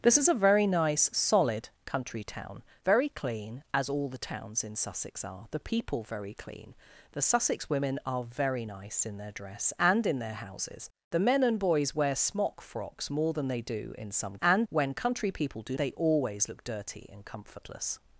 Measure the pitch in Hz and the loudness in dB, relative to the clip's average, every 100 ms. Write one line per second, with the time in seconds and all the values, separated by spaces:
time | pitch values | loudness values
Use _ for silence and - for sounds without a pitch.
0 | 240 277 294 254 196 208 208 180 156 151 | 6 6 4 6 6 6 6 4 4 4
1 | - - - 208 135 110 - _ - 139 | 2 0 4 4 4 0 -6 _ -4 -4
2 | 123 113 104 - - 110 - - - 226 | -4 -8 -8 -10 -10 -12 -16 -4 4 4
3 | 285 - 127 113 107 127 - 139 135 143 | 4 -2 -4 -4 -6 -10 -2 -2 0 0
4 | 139 127 - 113 107 110 110 107 104 - | -2 -6 -8 -8 -4 -4 -4 -4 -4 -4
5 | 113 - 95 95 113 156 - 226 - 127 | -8 -8 -8 -10 -8 -8 -2 -4 -2 -4
6 | 107 107 101 107 - - 98 - - - | -4 -6 -6 -10 -12 -12 -16 -20 -20 -20
7 | - 147 - 240 - - - 139 139 135 | -10 -2 2 2 2 -2 0 0 2 -2
8 | - 127 120 120 139 127 110 98 101 - | -2 -4 -4 -2 0 0 -4 -8 -6 -4
9 | 110 101 104 - 98 98 - - 175 214 | -4 -4 -8 -8 -10 -6 -6 2 4 4
10 | 208 135 113 107 95 95 - - - _ | 2 0 -2 -6 -10 -8 -10 -10 -16 _
11 | _ 170 214 277 254 220 190 156 143 - | _ 2 4 4 4 4 4 4 2 0
12 | 143 131 - 202 202 - - 113 95 - | 0 2 -2 0 -2 -4 -10 -8 -8 -8
13 | - 143 160 156 135 123 117 110 110 - | -4 0 2 2 0 -2 -2 -4 -4 -8
14 | 107 - 101 101 180 196 226 156 139 139 | -6 -4 -6 0 2 4 4 2 0 0
15 | - 247 202 - 143 113 104 135 139 - | -2 0 -2 0 -2 -2 -6 -2 -2 2
16 | 165 156 123 104 - 95 - 107 - 95 | 4 4 2 -2 -4 -4 -6 -6 -6 -12
17 | - 101 - 107 - - - - - - | -14 -16 -12 -12 -12 -16 -14 -8 -6 -8
18 | _ | _